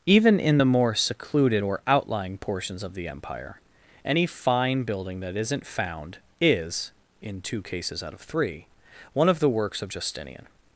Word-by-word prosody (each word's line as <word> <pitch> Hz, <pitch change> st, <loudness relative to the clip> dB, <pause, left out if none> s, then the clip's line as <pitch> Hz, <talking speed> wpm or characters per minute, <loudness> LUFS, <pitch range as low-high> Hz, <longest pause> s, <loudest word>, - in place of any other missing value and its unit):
Even 210 Hz, +2 st, +8 dB
in 150 Hz, -2 st, +4 dB
the 135 Hz, -2 st, +6 dB
more 125 Hz, -3 st, +4 dB
secluded 125 Hz, -2 st, +2 dB
or 100 Hz, -1 st, -2 dB
outlying 110 Hz, -8 st, +1 dB
portions 95 Hz, -1 st, -6 dB
of 95 Hz, -1 st, -9 dB
the 85 Hz, -2 st, -7 dB
empire, -, -, -11 dB, 0.5 s
any 170 Hz, +1 st, +3 dB
fine 130 Hz, -2 st, +1 dB
building 95 Hz, -4 st, -6 dB
that 95 Hz, +1 st, -8 dB
isn't 120 Hz, +6 st, -3 dB
found 85 Hz, +1 st, -6 dB, 0.2 s
is, 85 Hz, -, +2 dB, 0.3 s
in 100 Hz, -3 st, -10 dB
two 110 Hz, +3 st, -5 dB
cases 90 Hz, -2 st, -6 dB
out -, -, -10 dB
of -, -, -18 dB
three, -, -, -4 dB, 0.5 s
one 155 Hz, +6 st, +4 dB
of 180 Hz, -4 st, +3 dB
the 150 Hz, -, +5 dB
works 110 Hz, -5 st, -2 dB
of -, -, -7 dB
Justinian. -, -, -7 dB
110 Hz, 165 wpm, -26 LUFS, 95-140 Hz, 0.5 s, Even